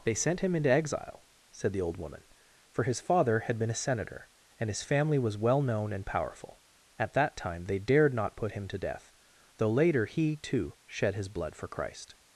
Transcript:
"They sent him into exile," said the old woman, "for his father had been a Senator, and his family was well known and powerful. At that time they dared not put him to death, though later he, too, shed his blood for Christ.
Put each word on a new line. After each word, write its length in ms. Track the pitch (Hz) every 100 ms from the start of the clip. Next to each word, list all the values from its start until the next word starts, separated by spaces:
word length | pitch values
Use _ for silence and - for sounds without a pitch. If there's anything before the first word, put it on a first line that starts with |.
"They 120 | -
sent 240 | 110 151 185
him 160 | 185
into 140 | 170 147
exile," 560 | 131 151 - - - _ _ _
said 220 | - 110
the 80 | 95
old 160 | 85 90
woman, 260 | 78 - - - _ _ _
"for 120 | -
his 160 | 120 117
father 420 | - 180 127 110
had 180 | - 113
been 100 | 110
a 60 |
Senator, 540 | 117 - 117 87 - - _ _ _
and 80 | 110
his 140 | 101
family 380 | - 143 156 147
was 180 | 117 101
well 240 | 113 139
known 320 | 135 110 107
and 100 | 98
powerful. 580 | - 92 71 - - - _ _ _ -
At 160 | 110
that 240 | 131 139 -
time 280 | 92 85
they 120 | 87 98
dared 360 | 101 143 151
not 220 | 120 101
put 180 | - 107
him 140 | 104 98
to 100 | 98
death, 340 | 80 - - _ _ _ - -
though 120 | 110
later 360 | 117 170 139 104
he, 300 | - 156 151
too, 360 | - 127 73 - -
shed 260 | - 110
his 160 | 98 95
blood 260 | 90 80
for 120 | - 90
Christ. 480 | - 69 - - - _